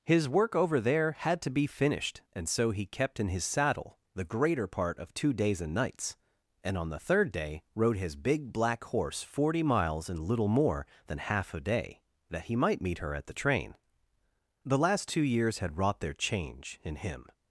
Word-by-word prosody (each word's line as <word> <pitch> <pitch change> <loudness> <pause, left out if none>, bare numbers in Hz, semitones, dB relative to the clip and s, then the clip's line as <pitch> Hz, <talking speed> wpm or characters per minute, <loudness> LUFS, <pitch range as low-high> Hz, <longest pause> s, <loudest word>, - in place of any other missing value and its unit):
His 165 -1 +5
work 200 - +3
over 160 -6 +4
there 155 +7 +3
had 165 +3 -1
to 145 - -2
be 145 +2 +2
finished 140 +1 0
and 80 - -4
so 115 +6 +3
he 105 -1 -4
kept 135 +8 -3
in 105 - +1
his 90 -2 -2
saddle - - +1 0.2
the 95 - -4
greater 115 - +1
part 90 -3 -2
of - - -12
two 150 - +2
days 105 -6 0
and 80 -2 -5
nights - - -2 0.5
and 95 +1 -2
on 85 -2 -4
the 75 - -7
third 200 +4 +3
day 75 +1 -5
rode 115 0 +3
his 90 -6 -5
big 135 - 0
black 115 +2 0
horse - - -2
forty 160 +3 +1
miles 85 - +1
in 80 -3 -6
little 115 -4 +2
more 110 - +3 0.2
than - - -7
half - - -2
a - - -6
day - - -2 0.3
that - - -6
he 115 - -3
might 125 - +3
meet 90 -2 -2
her 75 -4 -5
at 70 - -7
the - - -11
train. - - +1 0.9
The 135 +1 +3
last 175 +7 +3
two 160 - +1
years 115 -5 +2
had 85 -6 -5
wrought 100 +1 +1
their 80 -4 -4
change 65 -1 -3
in 75 -1 -7
him. - - -8
115 Hz, 205 wpm, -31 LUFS, 85-145 Hz, 0.9 s, His